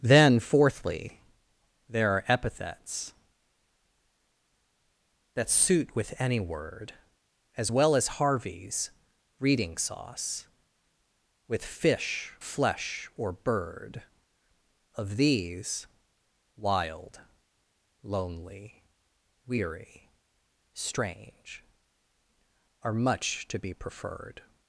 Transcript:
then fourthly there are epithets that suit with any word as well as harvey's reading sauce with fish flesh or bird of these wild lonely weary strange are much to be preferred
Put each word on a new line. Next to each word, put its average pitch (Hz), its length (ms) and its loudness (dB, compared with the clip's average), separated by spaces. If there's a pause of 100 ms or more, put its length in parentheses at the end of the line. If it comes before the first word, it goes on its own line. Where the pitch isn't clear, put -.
then 131 380 10
fourthly 98 800 2 (680)
there 110 260 2
are 95 140 0
epithets - 840 -2 (2250)
that 120 140 -2
suit - 460 4
with - 240 -4
any 127 200 2
word 82 560 -8 (600)
as 110 160 -2
well 139 280 4
as - 220 0
harvey's 113 720 -2 (500)
reading 120 360 2
sauce - 680 -8 (1000)
with 113 160 -4
fish - 720 -2
flesh - 800 -4
or 104 160 -4
bird 104 720 -4 (920)
of 101 220 -4
these 98 720 0 (680)
wild 92 680 -2 (840)
lonely 92 800 -8 (600)
weary 104 640 -6 (640)
strange - 920 -8 (1160)
are 110 120 -2
much - 540 0
to 101 100 -6
be 92 160 -8
preferred - 680 -12 (260)